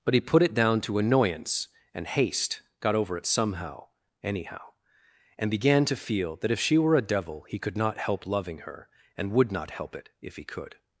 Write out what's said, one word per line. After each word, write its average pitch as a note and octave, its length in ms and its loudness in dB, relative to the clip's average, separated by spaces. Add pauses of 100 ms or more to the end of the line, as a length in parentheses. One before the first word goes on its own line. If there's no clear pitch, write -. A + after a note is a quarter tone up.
But B2 100 2
he B2 80 6
put E3 220 6
it D#3 100 2
down A2+ 280 4
to G#2 160 -2
annoyance G#2 680 2 (260)
and F2 140 -6
haste - 540 -2 (180)
got G#2+ 160 2
over F#2 220 0
it E2+ 80 -10
somehow F2+ 640 -2 (360)
anyhow; G2 380 -6 (760)
and G#2+ 140 -2
began C#3+ 340 4
to C#3+ 100 -2
feel F2+ 420 -2
that A2+ 140 -2
if A2 80 0
she - 180 2
were D#3+ 180 4
a C#3 60 4
devil F#2 460 -4
he G#2+ 120 -6
could F#2+ 180 -6
not A2 200 0
help - 280 -4
loving F2+ 340 -4
her, - 300 -14 (280)
and G2 140 -4
would A2+ 200 4
not D#2+ 200 -4
help - 240 -10
it C#2+ 140 -14 (120)
if - 160 -14
he D2 60 -14
could. - 320 -10 (240)